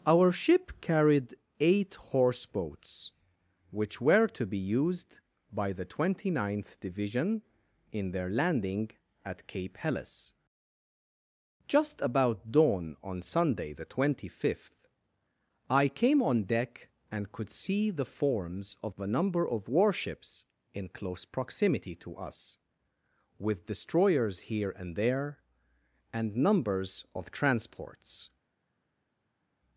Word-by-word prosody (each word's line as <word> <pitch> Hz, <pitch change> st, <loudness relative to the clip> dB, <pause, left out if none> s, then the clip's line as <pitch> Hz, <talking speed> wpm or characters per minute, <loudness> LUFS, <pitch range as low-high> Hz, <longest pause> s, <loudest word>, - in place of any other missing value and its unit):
Our 170 Hz, +4 st, +8 dB
ship 350 Hz, -, +3 dB
carried 150 Hz, -6 st, +4 dB, 0.2 s
eight 180 Hz, +6 st, +4 dB
horse 125 Hz, -2 st, +1 dB
boats, -, -, -6 dB, 0.6 s
which 105 Hz, +3 st, -4 dB
were 205 Hz, -, +7 dB
to 120 Hz, -, -4 dB
be 100 Hz, -, -3 dB
used 135 Hz, -, -1 dB, 0.3 s
by 100 Hz, -2 st, -1 dB
the 90 Hz, 0 st, -6 dB
Twenty 180 Hz, -, -1 dB
ninth 105 Hz, -3 st, -3 dB
Division 125 Hz, -, -2 dB, 0.5 s
in 100 Hz, -3 st, -3 dB
their 90 Hz, 0 st, -3 dB
landing 110 Hz, -, 0 dB, 0.3 s
at -, -, -9 dB
Cape 95 Hz, 0 st, -7 dB
Helles. -, -, -4 dB, 1.3 s
Just 300 Hz, +1 st, +2 dB
about 120 Hz, -4 st, +1 dB
dawn 95 Hz, -, +4 dB
on 95 Hz, -2 st, -6 dB
Sunday 130 Hz, -, 0 dB
the -, -, -9 dB
Twenty 135 Hz, -, -2 dB
fifth -, -, -3 dB, 0.8 s
I 140 Hz, +2 st, +5 dB
came 250 Hz, -, +4 dB
on 120 Hz, -6 st, +2 dB
deck 115 Hz, +4 st, -2 dB, 0.2 s
and 105 Hz, -1 st, -5 dB
could 110 Hz, -2 st, -7 dB
see 205 Hz, -, 0 dB
the 145 Hz, -9 st, -3 dB
forms 100 Hz, -7 st, -2 dB
of 100 Hz, -2 st, -7 dB
a 100 Hz, -, -4 dB
number 170 Hz, -, +1 dB
of 110 Hz, -4 st, -3 dB
warships 185 Hz, -, +1 dB, 0.3 s
in 95 Hz, -2 st, -7 dB
close 90 Hz, -3 st, -7 dB
proximity -, -, -1 dB
to -, -, -13 dB
us, -, -, -9 dB, 0.8 s
with 105 Hz, -2 st, -2 dB
destroyers 120 Hz, -, +2 dB
here 105 Hz, -3 st, -2 dB
and 90 Hz, -3 st, -9 dB
there 135 Hz, -, 0 dB, 0.7 s
and 115 Hz, -2 st, -3 dB
numbers 105 Hz, -, +2 dB
of -, -, -8 dB
transports. -, -, -2 dB
120 Hz, 115 wpm, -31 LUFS, 100-160 Hz, 1.3 s, Our